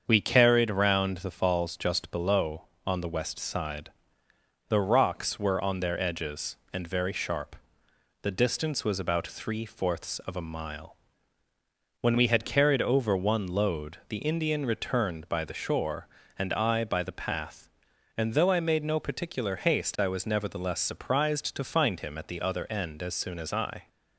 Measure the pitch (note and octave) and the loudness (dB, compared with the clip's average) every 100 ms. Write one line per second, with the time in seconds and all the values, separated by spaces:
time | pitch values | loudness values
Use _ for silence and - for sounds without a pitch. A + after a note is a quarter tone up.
0 | - A2 - B2+ A#2+ A#2+ A2+ G2 G2+ G2 | 6 4 6 8 8 8 4 4 4 4
1 | F#2+ F#2 F#2+ - F#2 F2 F2 - F2+ F2+ | 2 0 -6 0 2 2 0 -2 -2 -2
2 | - F2 F2+ G2+ D#2+ D#2 - _ - F#2 | -4 -4 2 2 0 -6 -14 _ -4 -2
3 | E2+ D#2+ D2+ - - F#2 D#2 D2+ - _ | -2 -4 -4 -8 -6 -4 -4 -8 -12 _
4 | _ _ _ _ _ _ _ G#2+ F#2+ B2 | _ _ _ _ _ _ _ 2 4 4
5 | G#2 - - - G2+ F#2+ G2 F#2+ F2+ F2 | 4 0 -8 -2 0 2 0 -2 -2 0
6 | F2+ E2+ D2+ D2 - - _ F#2 E2+ F#2 | -2 -2 -6 -6 -10 -12 _ -8 -4 -2
7 | F#2 G2+ - E2 C#2 - _ _ _ _ | -2 -4 -4 -4 -4 -14 _ _ _ _
8 | _ _ G2+ F#2+ A#2+ - D#3 D3 A2 F#2+ | _ _ -4 2 0 2 -2 -2 -2 -2
9 | F2 F2 - - - A2 A2+ - F2+ E2+ | 0 -2 -2 -8 -6 -6 -6 -2 -2 -2
10 | - - - F2+ E2 D#2+ D#2 D2+ D#2 - | -6 -8 -6 -6 -6 -8 -8 -10 -12 -20
11 | _ _ _ _ _ _ _ _ _ _ | _ _ _ _ _ _ _ _ _ _
12 | A#2+ A#2 A#2+ A#2 - C#3+ D3 C3+ G2+ C3+ | 2 4 4 4 2 4 4 4 4 2
13 | A2+ F#2+ F#2+ A2 F#2 F2+ G#2 D#2+ D2+ - | 4 2 4 2 0 0 2 0 -6 -12
14 | _ G#2+ D3+ E3 D#3 D3+ C3+ A2+ - B2 | _ -4 -2 -2 -2 -2 -2 -2 0 0
15 | G2+ E2 E2 E2+ D#2+ - - D3 D#2 D#2 | 0 -4 -4 -2 -2 -6 -2 -2 -2 -6
16 | - - - - F#2+ - A2+ A2+ A2 F2+ | -10 -20 -20 -6 -2 0 2 0 0 0
17 | F2+ - - E2 D2+ - - _ _ _ | -2 -6 -4 -4 -6 -12 -20 _ _ _
18 | _ - A2+ A#2+ F3+ F3+ E3 D#3 D3+ D#3 | _ -4 0 2 2 2 0 0 0 -2
19 | - C3+ E3+ - G#2+ F#2+ F3 B2+ - - | -2 -6 -6 -2 -2 0 0 0 -2 0
20 | G2 F#2 A2 G#2+ G2+ F#2+ F2+ F2 - F2 | 0 0 0 0 -2 -4 -4 -2 -4 -6
21 | - C3 D3+ D3+ - - C3 E3 C3+ F2 | 0 0 2 -2 -4 -8 -2 2 2 0
22 | D2+ D2+ - F2 F#2 F2+ - G#2+ F2 D#2 | -6 -8 -6 -2 -2 -2 -2 -4 -4 -4
23 | F2+ - G2+ F2 D#2+ A2 - G2 - _ | -6 -4 -6 -6 -4 -4 -4 -8 -16 _
24 | _ | _